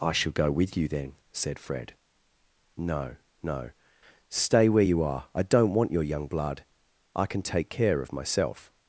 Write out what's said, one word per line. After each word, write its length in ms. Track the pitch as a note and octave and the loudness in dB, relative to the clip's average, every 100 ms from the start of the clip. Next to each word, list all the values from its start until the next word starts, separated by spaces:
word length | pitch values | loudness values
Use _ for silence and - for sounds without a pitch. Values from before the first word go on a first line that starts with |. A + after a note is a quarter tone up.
"I 100 | E2 | 0
shall 200 | D#2 D#2+ | 0 -2
go 200 | D2+ D2+ | 0 2
with 240 | C#2+ F#2 | 2 0
you, 120 | - D2+ | 0 -2
then," 260 | D2 C2+ - _ | -2 -6 -14 _
said 280 | - D2+ C#2 | -8 -6 -6
Fred. 340 | - C2+ - _ _ _ _ _ _ _ _ | -8 -8 -8 _ _ _ _ _ _ _ _
"No, 420 | - E2+ D2+ C2 - _ _ | -8 -4 -4 -6 -12 _ _
no; 260 | E2 C#2 A#1 - _ _ - _ _ | -6 -6 -8 -16 _ _ -20 _ _
stay 380 | - - A#2+ A2 | -6 2 6 6
where 160 | G#2+ | 6
you 220 | G2 E2+ | 4 2
are. 240 | D#2 C2+ - - | 0 -4 -6 -4
I 80 | |
don't 300 | F#2 B2 A2 | 4 4 6
want 180 | G#2 A#2 | 2 0
your 120 | E2+ | 0
young 240 | D2+ D2+ D2 | -2 -4 -4
blood. 360 | E2 D2 C#2+ - _ _ _ _ - | -4 -4 -6 -14 _ _ _ _ -4
I 100 | G2 | -2
can 160 | G2+ | -4
take 280 | - F2+ D#2 | -2 -4 -4
care 320 | - A2 D2+ | 0 2 2
of 120 | B1+ | -2
myself." 580 | C#2 C2+ - D2 - - _ | -8 -4 0 -2 -4 -20 _